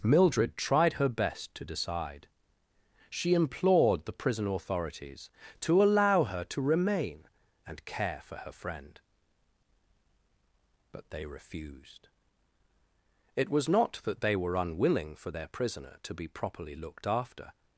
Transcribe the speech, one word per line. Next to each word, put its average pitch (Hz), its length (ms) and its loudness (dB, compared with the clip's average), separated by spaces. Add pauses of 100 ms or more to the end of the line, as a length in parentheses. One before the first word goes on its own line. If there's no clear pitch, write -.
Mildred 123 540 4
tried 160 360 4
her 139 160 2
best 110 460 -4
to - 100 -10
decide. 80 640 -6 (800)
She - 240 0
implored 160 720 4
the - 80 -6
prison 107 340 -2
authorities 87 840 -4 (320)
to 180 220 4
allow 202 440 4
her 90 200 -4
to - 160 -4
remain 151 640 0 (400)
and - 200 -12
care 82 380 -4
for - 140 -12
her - 140 -12
friend. 76 480 -10 (1900)
But - 180 -16
they 78 160 -10
refused. 71 840 -14 (1300)
It 127 140 0
was 143 200 0
not 220 340 2
that - 180 -4
they 107 140 2
were 90 200 0
unwilling 87 600 0
for - 160 -10
their 80 180 -8
prisoner 71 540 -6
to - 120 -10
be 82 140 -8
properly 82 460 -8
looked 78 320 -10
after. 117 460 -4 (240)